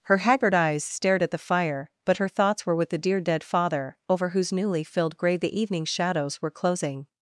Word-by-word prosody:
Her 195 -1 +5
haggard 230 +1 +4
eyes 155 -4 +3
stared 190 +3 +1
at 170 -1 +1
the 175 - -3
fire, 160 -4 -1
but 185 -1 +3
her 195 - 0
thoughts 200 +2 +1
were 170 - +1
with 165 0 0
the 170 - -2
dear 185 +4 0
dead 165 -2 -1
father, 160 -7 -1
over 185 -1 +2
whose 185 0 0
newly 190 -4 -1
filled 160 0 -2
grave 175 +1 +1
the 195 - -2
evening 190 -7 -2
shadows 160 -4 -1
were 160 - -3
closing. 150 -6 -3
175 Hz, 215 wpm, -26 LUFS, 160-190 Hz, -, Her